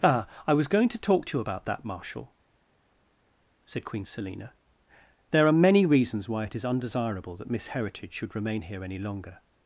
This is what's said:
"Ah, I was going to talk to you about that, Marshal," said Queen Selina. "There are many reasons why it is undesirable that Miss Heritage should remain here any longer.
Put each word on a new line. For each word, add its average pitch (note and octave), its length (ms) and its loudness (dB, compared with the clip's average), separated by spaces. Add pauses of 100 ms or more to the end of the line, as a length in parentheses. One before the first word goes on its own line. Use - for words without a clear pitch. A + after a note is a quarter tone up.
"Ah, B2+ 220 4 (220)
I D3+ 80 4
was D3 100 2
going G#3+ 240 2
to - 80 -8
talk F#3+ 280 2
to - 120 -6
you A#2+ 40 -2
about G2 240 -6
that, G#2 180 -6
Marshal," G#2+ 500 -10 (1300)
said - 220 -10
Queen G2+ 180 -8
Selina. G2 480 -10 (800)
"There D#3 160 6
are D#3 60 6
many F#3 340 8
reasons A#2 420 4
why A2 160 -2
it G2+ 100 -10
is A2+ 100 -6
undesirable A#2 720 -4
that - 120 -14
Miss A2+ 200 -4
Heritage G#2+ 440 -8
should - 220 -10
remain G#2+ 260 -4
here F#2 240 -10
any F#2+ 140 -8
longer. G2 400 -8 (280)